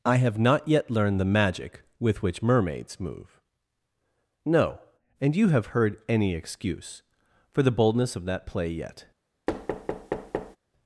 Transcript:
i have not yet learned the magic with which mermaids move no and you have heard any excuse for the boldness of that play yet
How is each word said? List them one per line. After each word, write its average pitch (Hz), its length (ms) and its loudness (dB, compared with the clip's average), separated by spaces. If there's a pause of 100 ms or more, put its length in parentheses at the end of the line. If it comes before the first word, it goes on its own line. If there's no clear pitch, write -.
i 123 140 2
have 120 220 2
not 127 280 4
yet 151 220 2
learned 104 300 2
the 95 60 2
magic 98 580 0 (160)
with 113 240 0
which 90 180 -2
mermaids 98 580 0
move 64 400 -10 (1040)
no 147 360 2 (400)
and 143 160 0
you 208 140 2
have 131 180 2
heard 107 420 -2
any 107 240 2
excuse - 720 -8 (480)
for - 100 0
the 127 100 4
boldness 117 440 2
of 87 100 -8
that 92 220 -6
play 85 220 -4
yet - 360 -10 (1800)